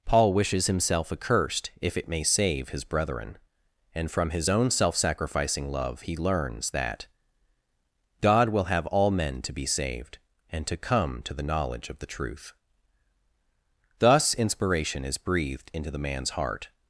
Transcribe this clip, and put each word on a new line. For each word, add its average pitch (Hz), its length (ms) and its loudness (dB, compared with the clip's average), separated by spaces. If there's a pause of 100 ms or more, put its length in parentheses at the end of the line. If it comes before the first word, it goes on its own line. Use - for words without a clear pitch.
Paul 113 280 6
wishes 95 340 2
himself 90 440 0
accursed - 600 0 (100)
if - 160 -2
it - 120 -6
may 80 140 -2
save 76 460 2
his 67 140 -6
brethren, 69 540 -4 (560)
and 82 180 -2
from 85 200 0
his 82 180 0
own 113 220 2
self 90 260 2
sacrificing 73 760 -2
love 65 320 -4
he 82 140 -6
learns 78 540 -2
that 60 380 -4 (1120)
"God 110 300 6
will 104 140 2
have 85 240 0
all 101 220 2
men 73 320 -2
to - 100 -10
be 67 140 -6
saved, 64 540 -4 (300)
and 78 180 -6
to 87 80 -4
come 73 480 0
to - 100 -8
the 69 80 -6
knowledge 71 480 -2
of - 80 -10
the - 80 -10
truth." - 480 -10 (1400)
Thus 131 360 6
inspiration 92 720 0
is 67 100 -4
breathed 76 560 -2
into 76 180 -6
the 71 80 -6
man's 69 320 -4
heart. 62 380 -4 (220)